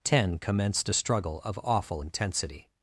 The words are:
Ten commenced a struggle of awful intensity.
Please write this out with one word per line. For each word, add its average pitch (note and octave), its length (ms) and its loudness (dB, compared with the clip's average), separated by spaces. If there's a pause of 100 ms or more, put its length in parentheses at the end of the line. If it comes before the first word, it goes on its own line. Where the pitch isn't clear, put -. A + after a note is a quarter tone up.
Ten F#2+ 360 4
commenced G2+ 500 0
a - 40 0
struggle G2 520 -2
of G#2 180 -6
awful F#2 400 0
intensity. D#2 720 -4 (160)